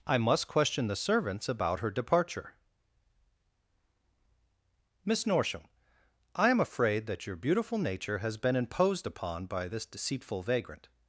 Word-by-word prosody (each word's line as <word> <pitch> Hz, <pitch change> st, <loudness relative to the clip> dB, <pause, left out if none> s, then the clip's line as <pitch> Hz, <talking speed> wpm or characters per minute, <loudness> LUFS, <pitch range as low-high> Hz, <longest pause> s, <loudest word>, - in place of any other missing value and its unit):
'I 130 Hz, -3 st, +3 dB
must 115 Hz, 0 st, +3 dB
question 150 Hz, -5 st, +2 dB
the 100 Hz, -, -2 dB
servants 130 Hz, -, 0 dB
about 95 Hz, -8 st, 0 dB
her 110 Hz, -, -1 dB
departure. 170 Hz, -, 0 dB, 2.5 s
Miss 220 Hz, +1 st, +1 dB
Norsham, 190 Hz, -7 st, +1 dB, 0.7 s
I -, -, +6 dB
am -, -, +4 dB
afraid 110 Hz, +1 st, +1 dB
that -, -, -6 dB
your 100 Hz, -, -7 dB
beautiful 215 Hz, -, 0 dB
nature 105 Hz, -, -2 dB
has 110 Hz, +1 st, -4 dB
been 125 Hz, +3 st, +1 dB
imposed 180 Hz, -, +1 dB
upon 85 Hz, +2 st, -6 dB
by 90 Hz, -1 st, -5 dB
this 110 Hz, -1 st, -5 dB
deceitful 130 Hz, -8 st, -5 dB
vagrant.' 120 Hz, -, -3 dB
120 Hz, 135 wpm, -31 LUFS, 105-170 Hz, 2.5 s, I